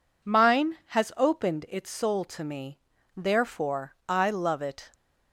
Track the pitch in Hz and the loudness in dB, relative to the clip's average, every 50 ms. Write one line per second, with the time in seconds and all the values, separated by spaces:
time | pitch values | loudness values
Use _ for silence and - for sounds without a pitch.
0 | _ _ _ _ _ 208 214 220 226 233 240 269 302 320 320 - _ _ - 226 | _ _ _ _ _ 0 4 6 6 6 6 4 2 0 -2 -6 _ _ 0 0
1 | 220 - - - 262 302 320 _ - 190 160 151 - - - 190 - - - - | 0 0 0 2 2 2 4 _ 0 -2 -2 -2 -6 -8 -8 -8 -8 -8 -6 -2
2 | 220 214 208 196 175 - - - 160 147 147 139 135 135 143 _ _ _ _ _ | -2 0 0 -2 -4 -6 -8 -10 -8 -8 -8 -8 -10 -12 -14 _ _ _ _ _
3 | _ _ _ 190 175 196 202 226 247 - - - 156 143 139 139 135 143 _ _ | _ _ _ -6 -2 2 2 2 0 0 -4 -4 -2 -2 -2 -4 -6 -10 _ _
4 | _ - 185 185 185 208 214 185 175 170 160 135 143 143 - - - - _ _ | _ -2 0 2 2 0 0 0 0 0 -2 -2 -4 -8 -8 -10 -20 -20 _ _
5 | _ _ _ _ _ _ | _ _ _ _ _ _